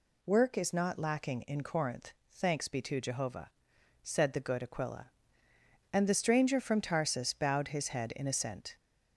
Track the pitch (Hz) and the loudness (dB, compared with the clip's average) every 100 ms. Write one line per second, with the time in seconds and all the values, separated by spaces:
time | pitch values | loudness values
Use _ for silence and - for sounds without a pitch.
0 | _ _ - 208 254 - 175 175 180 - | _ _ 4 4 6 2 0 0 -2 -2
1 | 156 151 - 123 - 143 139 165 135 120 | -2 -2 -4 -6 -4 -6 -2 0 0 -4
2 | - - _ - 185 151 - 135 - 135 | -12 -20 _ -2 0 0 -2 -4 -2 -4
3 | 127 123 131 87 76 _ _ _ _ _ | -2 -4 -4 -6 -14 _ _ _ _ _
4 | - - 143 135 131 123 127 - 123 117 | -4 2 2 2 -2 -2 -2 -4 -4 -6
5 | - _ _ _ _ _ _ _ _ 202 | -12 _ _ _ _ _ _ _ _ 2
6 | 202 202 - 240 262 269 - 214 - 165 | 2 2 6 6 6 2 2 0 2 0
7 | 151 131 123 - 143 139 143 147 - 127 | 0 -2 -4 0 0 0 0 -4 -4 -4
8 | 117 - 139 135 117 95 - - _ _ | -4 -4 -2 -2 -4 -8 -14 -18 _ _
9 | _ | _